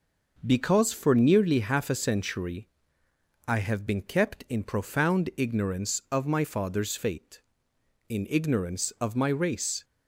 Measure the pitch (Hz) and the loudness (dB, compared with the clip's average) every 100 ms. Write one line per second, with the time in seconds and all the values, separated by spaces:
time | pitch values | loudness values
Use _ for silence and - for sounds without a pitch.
0 | _ _ _ _ 120 127 - 196 220 - | _ _ _ _ 0 0 4 4 4 2
1 | 151 123 127 202 190 139 101 139 - 131 | 4 6 8 6 6 2 2 -2 0 -2
2 | - 104 - - 87 87 - _ _ _ | 0 -2 -2 -4 -6 -6 -12 _ _ _
3 | _ _ _ _ - 113 101 104 104 101 | _ _ _ _ -4 -2 0 -4 -2 -4
4 | - 180 220 - - 117 101 107 - 143 | -2 0 0 -4 -6 -6 -2 -4 -2 0
5 | 160 185 160 - 127 113 98 92 101 - | 2 2 -2 -2 -2 0 -2 -2 -4 -6
6 | _ 135 139 156 151 107 95 98 104 - | _ -4 0 -2 -2 -4 -2 -2 -4 -4
7 | 113 78 _ - _ _ _ _ _ _ | -4 -6 _ -20 _ _ _ _ _ _
8 | _ 107 98 156 156 117 87 92 - - | _ -4 -2 -2 0 -2 -2 -6 -8 -4
9 | 117 117 139 139 175 135 - - - _ | -4 0 0 0 -2 -4 -6 -6 -12 _